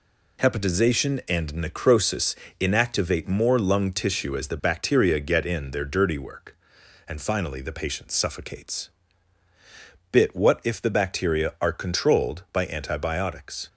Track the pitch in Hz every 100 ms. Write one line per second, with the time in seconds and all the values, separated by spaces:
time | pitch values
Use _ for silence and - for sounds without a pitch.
0 | _ _ _ - 131 110 95 87 117 120
1 | 143 139 - 87 78 80 78 - 131 113
2 | - 60 - - - _ 92 104 123 -
3 | 87 85 85 98 117 127 92 98 98 -
4 | 104 - - 67 73 69 87 82 - 139
5 | 95 78 73 82 85 85 67 71 71 90
6 | 98 73 64 - - _ _ _ - -
7 | - 76 - 107 82 67 69 76 76 -
8 | - - 95 - - - - - - _
9 | _ _ _ _ _ _ - - - -
10 | _ 127 95 90 107 - 117 110 113 104
11 | 95 - 90 78 78 - 85 - 90 87
12 | 147 113 62 76 - 92 92 78 71 78
13 | 80 85 95 80 - - -